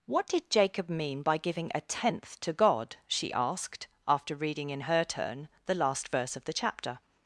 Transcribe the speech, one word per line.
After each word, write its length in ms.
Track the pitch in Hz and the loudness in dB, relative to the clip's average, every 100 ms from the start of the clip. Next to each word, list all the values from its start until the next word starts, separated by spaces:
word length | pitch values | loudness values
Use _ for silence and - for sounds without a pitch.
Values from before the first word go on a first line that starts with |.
| - | 0
"What 200 | 294 - | -2 0
did 220 | 359 - | -2 2
Jacob 400 | 214 196 - 170 | 4 4 0 -4
mean 320 | 165 147 135 | -2 -2 0
by 160 | 143 160 | 2 2
giving 340 | 175 170 165 | 0 -2 -4
a 60 | 151 | -4
tenth 580 | - - 240 - - - | -4 -2 0 -2 -10 -6
to 140 | - | -4
God?" 420 | 160 214 117 113 - _ | 6 6 6 -4 -12 _
she 280 | - - | -4 -2
asked 560 | 110 123 185 - - - _ - | 0 0 -2 -8 -12 -16 _ 2
after 300 | 143 - 147 | 2 2 -4
reading 340 | 156 151 143 | -2 -2 -4
in 120 | 139 | -4
her 240 | 135 165 | 2 2
turn 440 | - - - 131 151 _ | 2 -2 -4 -6 -12 _
the 100 | - | -4
last 340 | 185 139 135 - | 2 2 0 -2
verse 280 | 135 127 131 | -2 -2 -6
of 80 | |
the 80 | - | -6
chapter. 460 | 156 233 - - 127 _ _ | -2 -2 -2 -8 -8 _ _